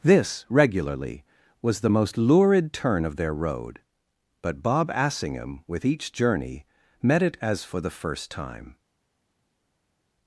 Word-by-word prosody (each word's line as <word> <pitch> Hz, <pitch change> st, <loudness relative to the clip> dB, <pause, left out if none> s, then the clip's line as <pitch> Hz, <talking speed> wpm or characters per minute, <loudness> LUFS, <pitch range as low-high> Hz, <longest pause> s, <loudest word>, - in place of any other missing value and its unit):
This, 185 Hz, +3 st, +5 dB
regularly, 95 Hz, -, +1 dB, 0.4 s
was 115 Hz, -4 st, -1 dB
the 115 Hz, -, +2 dB
most 105 Hz, +1 st, +2 dB
lurid 170 Hz, +7 st, +5 dB
turn 100 Hz, -, 0 dB
of 75 Hz, -3 st, -6 dB
their 80 Hz, -3 st, -2 dB
road; 75 Hz, -5 st, -6 dB, 0.6 s
but 70 Hz, 0 st, -6 dB
Bob 165 Hz, +1 st, +1 dB
Assingham, 70 Hz, -, -3 dB
with 85 Hz, +5 st, -6 dB
each 150 Hz, +4 st, -1 dB
journey, 75 Hz, -, -2 dB, 0.4 s
met 150 Hz, +9 st, +4 dB
it 175 Hz, -3 st, +1 dB
as 105 Hz, -6 st, -2 dB
for -, -, -7 dB
the -, -, -4 dB
first -, -, -8 dB
time. -, -, -12 dB
110 Hz, 135 wpm, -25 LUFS, -, 0.6 s, This